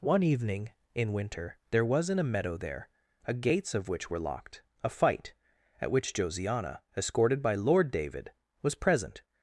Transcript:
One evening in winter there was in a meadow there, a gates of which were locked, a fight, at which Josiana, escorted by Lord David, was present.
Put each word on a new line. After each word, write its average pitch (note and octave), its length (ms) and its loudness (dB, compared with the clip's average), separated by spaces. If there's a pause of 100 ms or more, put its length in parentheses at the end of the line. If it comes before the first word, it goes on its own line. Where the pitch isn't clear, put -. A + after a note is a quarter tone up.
One F#3 220 2
evening A#2 480 0 (240)
in A2 180 0
winter G2+ 460 -4 (100)
there A#2 160 4
was D3+ 240 2
in F#3+ 80 0
a F3+ 60 2
meadow F#2+ 340 0
there, C#2+ 320 -8 (360)
a B2 100 -2
gates B2 400 0
of G2 120 -2
which F2+ 220 -4
were E2+ 100 -2
locked, D2 440 -6 (180)
a - 60 -2
fight, - 460 0 (480)
at B1+ 100 -2
which C3 220 0
Josiana, F#2+ 680 -4 (160)
escorted A#2+ 480 2
by A2 120 2
Lord C#3+ 360 4
David, C#2+ 400 -4 (300)
was D3 140 0
present. - 480 0 (200)